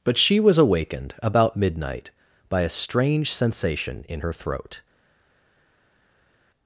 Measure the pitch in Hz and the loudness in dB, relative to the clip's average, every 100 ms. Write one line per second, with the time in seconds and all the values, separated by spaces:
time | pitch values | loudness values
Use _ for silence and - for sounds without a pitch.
0 | - 120 - 202 214 165 135 85 78 69 | -2 0 2 4 4 6 4 2 -2 -8
1 | 67 - 113 113 113 101 95 82 69 62 | -10 -6 0 4 2 2 -2 -2 -8 -8
2 | - _ _ _ _ 92 85 - - 123 | -14 _ _ _ _ -2 0 -2 -2 0
3 | 135 151 151 - 120 - 90 73 - 64 | 0 0 -2 0 -2 0 -4 -4 -8 -10
4 | - 80 85 78 - 67 - - _ _ | -10 -8 -6 -6 -6 -8 -10 -20 _ _
5 | _ _ _ _ _ _ _ _ _ _ | _ _ _ _ _ _ _ _ _ _
6 | _ _ _ _ _ _ | _ _ _ _ _ _